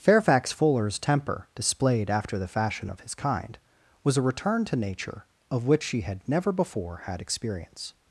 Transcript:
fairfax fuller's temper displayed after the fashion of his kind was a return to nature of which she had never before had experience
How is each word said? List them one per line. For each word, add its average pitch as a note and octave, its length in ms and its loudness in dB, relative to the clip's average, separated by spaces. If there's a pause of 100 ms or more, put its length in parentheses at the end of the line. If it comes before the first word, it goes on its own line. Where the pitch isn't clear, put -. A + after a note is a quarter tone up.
fairfax F#3+ 500 6
fuller's B2 460 2
temper - 560 -2
displayed A#2 560 0
after G#2 300 -2
the F#2+ 80 -4
fashion A2 420 -2
of - 140 -10
his - 120 -14
kind - 440 -4 (440)
was C#3 140 2
a C#3 60 2
return G3+ 420 0
to C#3+ 140 -2
nature - 480 -6 (260)
of A#2+ 140 -2
which D3+ 180 4
she A#2+ 200 -4
had F#2+ 280 -6
never F#3 240 0
before G2 440 -4 (100)
had F2+ 120 -6
experience - 760 -8 (160)